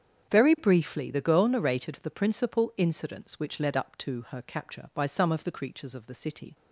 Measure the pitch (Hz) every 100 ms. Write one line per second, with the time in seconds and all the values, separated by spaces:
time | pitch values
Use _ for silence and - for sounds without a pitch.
0 | _ _ _ 208 277 320 208 175 151 -
1 | 127 139 151 160 226 254 147 127 - 139
2 | 151 - 208 208 233 - 226 - 175 160
3 | - - - - 151 - 147 135 - -
4 | - 123 117 131 - 156 - - - -
5 | 143 - 175 160 - - 131 - 135 131
6 | 110 123 156 - - - _